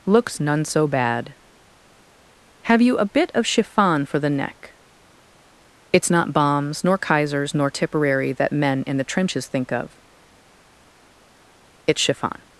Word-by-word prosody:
'Looks 230 +5 +3
none 150 0 0
so 155 0 +1
bad. 120 -4 -2 1.3
Have 230 0 +4
you 245 0 +5
a 210 - +2
bit 285 - 0
of 235 - +2
chiffon 195 -10 +2
for 155 - -2
the 145 0 -1
neck? 140 -1 -6 1.2
It's 185 - +5
not 170 -2 +2
bombs 145 0 0
nor 190 +1 +3
Kaisers 145 -4 0
nor 145 -2 +1
Tipperary 140 -2 -1
that - - -1
men 140 -2 0
in 140 - -2
the 135 - -1
trenches 150 -3 -3
think 130 -2 -5
of, - - -6 1.9
it's - - +2
chiffon.' - - -2
150 Hz, 140 wpm, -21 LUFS, 140-185 Hz, 1.9 s, you